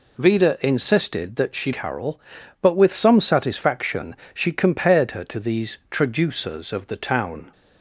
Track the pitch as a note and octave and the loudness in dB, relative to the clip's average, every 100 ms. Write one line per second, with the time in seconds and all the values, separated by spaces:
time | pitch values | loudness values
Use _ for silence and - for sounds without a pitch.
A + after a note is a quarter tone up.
0 | _ - E3 G3+ F3 C3+ C3+ B2+ - G#3 | _ 0 2 4 2 2 -2 -2 2 0
1 | - - F2 A#2 C3 - C#3 B2 E2+ C#2+ | 0 -8 -6 -4 -4 -4 -6 -6 -8 -6
2 | B2 - - - - _ F#3 F3 F#3+ - | -8 -10 -20 -20 -20 _ 0 4 2 4
3 | G#3+ A#3 - D3 C3+ - D3+ B2+ - F2+ | 4 6 4 2 0 -2 -2 -2 -6 -6
4 | E2 - - - F3 - F#3 - F3 F3 | -10 -16 -18 -4 -4 2 0 2 4 4
5 | B2+ G#2 - A2+ A2+ A2+ A2 - _ - | 2 -4 -8 -6 -4 -4 -4 -10 _ -2
6 | C#3 A#2 E3 - - D#2+ D#2+ G2+ F2+ G#2 | 0 0 -2 -2 -8 -10 -8 -10 -8 -10
7 | - B2+ F#2+ D#2 - _ _ _ | -2 -2 -2 -10 -16 _ _ _